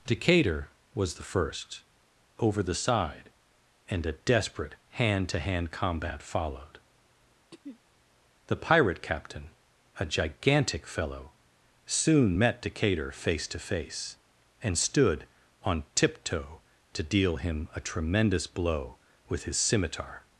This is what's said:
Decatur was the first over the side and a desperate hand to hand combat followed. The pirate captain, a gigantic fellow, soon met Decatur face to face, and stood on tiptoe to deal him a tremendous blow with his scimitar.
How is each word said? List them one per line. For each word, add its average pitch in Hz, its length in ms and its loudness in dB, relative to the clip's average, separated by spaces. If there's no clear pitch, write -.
Decatur 113 600 4
was 98 200 0
the - 80 -16
first - 600 -4
over 104 240 2
the 87 120 0
side 92 540 -2
and 90 160 -2
a 80 80 -2
desperate 92 640 0
hand 98 400 0
to 92 100 -2
hand 87 300 -2
combat 82 540 -4
followed. 73 560 -6
The - 100 0
pirate 131 440 4
captain, 76 480 -8
a 95 60 -2
gigantic 95 840 0
fellow, 69 460 -6
soon 123 520 4
met 110 260 2
Decatur 80 500 0
face - 360 -2
to 87 100 -8
face, - 580 -6
and 92 140 0
stood 98 480 2
on 82 220 0
tiptoe 78 680 0
to - 80 -4
deal 92 340 2
him 82 380 -4
a - 60 -6
tremendous 90 680 0
blow 78 500 -4
with 90 160 -4
his - 120 -4
scimitar. - 680 -2